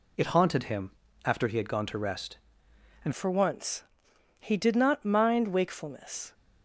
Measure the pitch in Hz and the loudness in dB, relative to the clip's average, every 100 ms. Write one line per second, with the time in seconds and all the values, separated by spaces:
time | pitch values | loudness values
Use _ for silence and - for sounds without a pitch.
0 | _ - 190 165 180 135 - 104 95 _ | _ -4 2 4 4 0 -2 -6 -6 _
1 | _ _ - 120 120 113 101 110 107 107 | _ _ -2 0 0 0 -2 -4 -4 -4
2 | 101 92 - - _ _ _ - - - | -4 -6 -10 -16 _ _ _ -20 -20 -8
3 | 156 - 190 185 185 117 - - _ _ | -6 -4 -2 2 2 0 -8 -10 _ _
4 | _ _ _ _ - 208 233 233 269 294 | _ _ _ _ -2 2 4 4 2 2
5 | 208 208 226 233 214 185 185 - 151 131 | 2 4 4 2 2 0 -2 -4 -10 -12
6 | - - - _ _ _ | -12 -14 -14 _ _ _